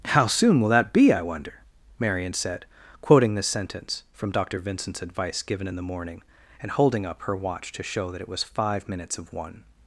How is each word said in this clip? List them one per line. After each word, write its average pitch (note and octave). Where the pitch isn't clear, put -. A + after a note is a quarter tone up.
"How C3+
soon F#3
will G#2+
that A#2
be, B3+
I F2+
wonder?" E2
Marion F2+
said, -
quoting B2
this G2
sentence -
from G#2
Doctor F#2+
Vincent's F#2+
advice F2+
given G2
in F#2
the F2+
morning, F2
and G#2+
holding A#2+
up E2+
her G2+
watch F#2
to -
show F#2
that F2+
it F#2+
was F#2
five G#2
minutes F2+
of E2+
one. E2+